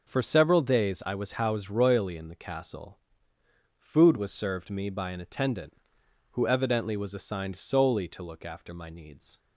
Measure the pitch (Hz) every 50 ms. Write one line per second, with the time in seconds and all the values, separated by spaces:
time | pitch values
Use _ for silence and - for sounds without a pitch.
0 | _ _ - 135 117 - - 156 156 156 180 170 135 123 131 117 104 98 92 -
1 | - 92 101 98 101 - - - 113 110 110 107 98 92 101 113 123 127 127 117
2 | 101 92 87 80 80 80 85 _ - - 85 80 - - - 78 80 82 98 _
3 | _ _ _ _ _ _ _ _ _ _ _ _ _ _ _ _ _ _ - 151
4 | 165 175 139 101 101 98 - - 107 98 95 92 - - 101 98 98 101 95 101
5 | 95 90 92 90 87 _ - - 135 135 120 95 78 76 _ _ _ _ _ _
6 | _ _ _ _ _ _ _ 123 123 - 127 131 131 120 120 117 110 104 107 101
7 | 101 98 98 98 - - 107 98 95 98 92 - - - - 135 135 131 123 104
8 | 92 82 - - 90 82 82 - - 85 80 - _ - 87 85 85 82 82 82
9 | 78 76 73 64 - - - _ _ _ _